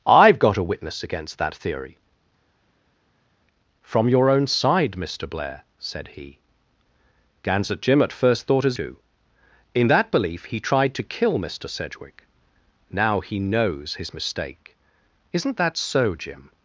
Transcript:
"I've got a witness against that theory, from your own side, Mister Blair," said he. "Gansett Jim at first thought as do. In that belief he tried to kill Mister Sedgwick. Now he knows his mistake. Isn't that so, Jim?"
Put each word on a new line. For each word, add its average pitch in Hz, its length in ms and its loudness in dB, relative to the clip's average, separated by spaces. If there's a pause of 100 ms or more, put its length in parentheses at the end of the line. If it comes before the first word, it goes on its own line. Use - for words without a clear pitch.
"I've 165 340 8
got 104 180 4
a 98 60 -2
witness - 400 -6
against 85 340 -8
that 78 180 -2
theory, 67 420 -8 (1800)
from 117 260 2
your 131 220 4
own 139 160 2
side, 131 500 0
Mister 82 300 -8
Blair," 71 380 -8 (160)
said - 280 -12
he. 69 300 -18 (1040)
"Gansett 98 400 -2
Jim 135 180 4
at 120 120 2
first 123 340 2
thought 135 180 2
as 127 140 -2
do. 73 240 -8 (760)
In 120 140 4
that 180 240 4
belief 87 320 -2
he 110 160 -6
tried 135 340 0
to - 80 -6
kill 196 360 -2
Mister 80 280 -8
Sedgwick. - 580 -12 (640)
Now 104 300 0
he 98 220 -4
knows 98 540 -2
his - 200 -12
mistake. - 600 -10 (560)
Isn't 226 240 -4
that 170 200 -2
so, 117 380 0
Jim?" 69 360 -14 (140)